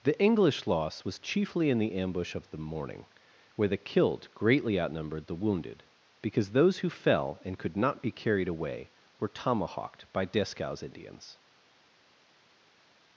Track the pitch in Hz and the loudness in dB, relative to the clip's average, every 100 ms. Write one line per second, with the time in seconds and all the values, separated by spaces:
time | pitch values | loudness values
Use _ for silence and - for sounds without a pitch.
0 | 139 156 202 226 175 - - 82 78 - | 0 4 4 6 4 2 0 0 0 -4
1 | 104 - - 202 202 175 156 117 107 92 | -10 -8 -4 -2 -2 0 2 2 2 0
2 | 92 87 85 85 - 78 78 78 67 50 | -2 -2 -4 -8 -10 -10 -6 -6 -8 -10
3 | - - _ _ _ - 104 95 - 185 | -18 -20 _ _ _ 0 0 0 0 2
4 | 127 65 - - 104 139 117 95 80 80 | 2 0 -10 0 4 4 4 0 0 -4
5 | 78 78 73 85 107 92 58 - _ _ | -6 -8 -8 -4 0 -2 -4 -14 _ _
6 | _ _ 110 - 98 117 180 185 180 - | _ _ -2 0 2 4 4 4 -4 0
7 | 156 90 69 69 92 92 92 87 127 - | 2 2 0 -6 -8 -6 -4 0 0 0
8 | 110 - 117 101 90 80 78 62 67 _ | -6 -2 0 2 0 -2 -4 -6 -12 _
9 | _ _ 107 - 135 117 82 - - - | _ _ -8 -2 0 0 0 -6 -10 -14
10 | - 95 95 110 95 - 73 71 71 - | -6 -4 0 0 0 -4 -8 -6 -10 -14
11 | 50 50 - - _ _ _ _ _ _ | -16 -18 -20 -20 _ _ _ _ _ _
12 | _ _ _ _ _ _ _ _ _ _ | _ _ _ _ _ _ _ _ _ _
13 | _ | _